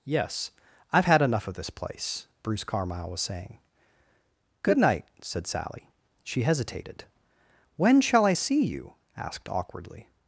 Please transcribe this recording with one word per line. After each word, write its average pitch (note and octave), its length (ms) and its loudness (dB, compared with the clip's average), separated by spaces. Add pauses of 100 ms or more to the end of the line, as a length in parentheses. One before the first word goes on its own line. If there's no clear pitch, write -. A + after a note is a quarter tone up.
"Yes, - 480 -4 (400)
I've F3 140 4
had D#3+ 160 8
enough A#2 260 2
of F#2 80 -8
this - 140 -8
place," - 580 -10 (160)
Bruce G#2+ 200 -2
Carmyle F2+ 460 -4
was F2 120 -8
saying. G2 380 -8 (1040)
"Good D4+ 140 4
night," D3 280 4 (160)
said - 260 -6
Sally. - 420 -8 (340)
She - 200 -4
hesitated. B2+ 640 -2 (720)
"When B3 240 6
shall A3+ 240 4
I F#3+ 80 4
see C4+ 340 0
you?" D2 300 -6 (220)
asked - 320 -10
awkwardly. - 600 -8 (180)